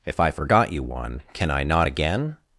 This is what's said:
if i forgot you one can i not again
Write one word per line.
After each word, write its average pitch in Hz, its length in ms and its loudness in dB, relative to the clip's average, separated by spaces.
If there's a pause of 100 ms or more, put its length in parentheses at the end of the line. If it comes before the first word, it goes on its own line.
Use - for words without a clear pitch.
if - 140 -4
i 80 120 4
forgot 76 400 2
you 73 100 -4
one 62 400 -8 (120)
can 82 180 -2
i 69 120 0
not 80 240 4
again 87 520 -2 (200)